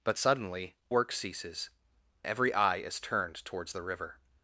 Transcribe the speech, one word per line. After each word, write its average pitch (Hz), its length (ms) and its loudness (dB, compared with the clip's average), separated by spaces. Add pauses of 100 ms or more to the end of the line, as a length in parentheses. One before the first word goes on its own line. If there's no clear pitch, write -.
But - 160 2
suddenly 92 580 2 (140)
work 120 220 4
ceases, - 580 -6 (540)
every 120 300 2
eye 98 240 4
is - 220 -6
turned 92 440 -2
towards 87 280 -8
the 92 100 -6
river. 87 380 -6 (240)